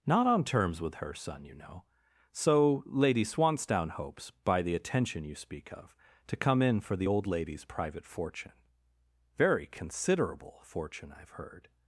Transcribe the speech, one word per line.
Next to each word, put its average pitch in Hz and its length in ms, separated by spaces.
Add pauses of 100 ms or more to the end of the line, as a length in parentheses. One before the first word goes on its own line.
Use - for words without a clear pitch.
"Not 226 220
on 233 160
terms 90 380
with 80 140
her 76 180
son, 73 320
you 71 120
know; 80 300 (460)
so 147 540
Lady 131 400
Swansdown 110 640
hopes, - 400
by 92 320
the 87 120
attention 87 500
you 76 100
speak - 380
of, - 240 (300)
to - 100
come 131 240
in 120 200
for - 140
the 92 140
old 101 200
lady's 80 380
private 78 420
fortune. - 480 (840)
Very 135 300
considerable - 960
fortune, 76 480
I've - 180
heard." - 380 (200)